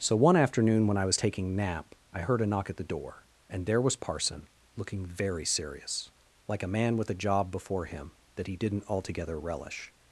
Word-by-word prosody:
So 110 - +4
one 150 +11 +9
afternoon 110 -8 +5
when 100 -1 +2
I 95 - +2
was 95 -1 +5
taking 95 -2 +2
nap 90 -5 -3 0.2
I - - -5
heard 125 -2 +2
a 110 - +2
knock 100 -1 -1
at - - -8
the - - -6
door, - - -8 0.2
and 90 -1 -6
there 110 +3 +3
was 130 0 +3
parson - - -2 0.3
looking 100 -2 -7
very 90 -2 -3
serious, - - -1 0.4
like 105 -1 -3
a 95 - -4
man 115 +4 +2
with 110 - -2
a 100 - -1
job 100 0 +1
before 95 -2 -4
him 85 +1 -11 0.2
that 90 - -5
he 95 -1 -6
didn't 100 0 -2
altogether 85 -5 -4
relish. 85 -1 -7
100 Hz, 210 wpm, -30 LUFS, 90-110 Hz, 0.4 s, one